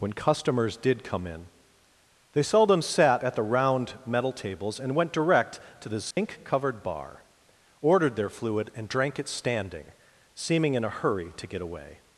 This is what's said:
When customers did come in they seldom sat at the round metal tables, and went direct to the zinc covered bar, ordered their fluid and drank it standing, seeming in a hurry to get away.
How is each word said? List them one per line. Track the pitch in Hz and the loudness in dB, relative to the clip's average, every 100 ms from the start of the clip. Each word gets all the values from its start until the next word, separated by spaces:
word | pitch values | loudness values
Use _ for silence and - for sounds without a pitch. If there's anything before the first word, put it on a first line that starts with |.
When | 101 | -6
customers | 107 - 151 - 123 113 - | 0 0 2 0 0 0 0
did | 131 120 | 0 0
come | - 98 87 | -2 -6 -6
in | 82 87 _ _ _ _ _ _ _ _ | -12 -16 _ _ _ _ _ _ _ _
they | 151 | -2
seldom | 143 214 214 185 | 4 6 6 6
sat | - - 151 123 | 4 4 6 6
at | 123 | 0
the | - | -2
round | 107 123 135 131 120 - | 0 2 4 2 -2 -8
metal | - 120 131 | -2 0 0
tables, | 127 104 90 101 107 | -4 -8 -6 -6 -6
and | 131 | -2
went | 143 170 | 0 0
direct | 160 156 151 113 - - - | 0 4 4 4 -8 -18 -16
to | 117 | -8
the | 107 | -6
zinc | - - 214 - | -4 -4 -4 -8
covered | - 139 139 113 | -2 0 0 -4
bar, | 95 78 69 - - _ _ _ _ _ | -8 -8 -10 -16 -20 _ _ _ _ _
ordered | 147 185 151 | 4 6 4
their | 110 101 | 0 -4
fluid | - 113 107 107 | -4 -2 -2 -4
and | 117 107 | -8 -4
drank | 127 139 - | -2 -2 -4
it | 139 | -8
standing, | - 127 117 95 82 73 - _ _ _ | -6 -2 -2 -4 -10 -16 -20 _ _ _
seeming | - - 165 156 | -14 0 2 2
in | 127 | 2
a | 110 | -2
hurry | - 151 101 85 | -2 -2 -2 -6
to | - 104 | -12 -10
get | 95 | -8
away. | 87 82 71 73 _ | -8 -10 -14 -20 _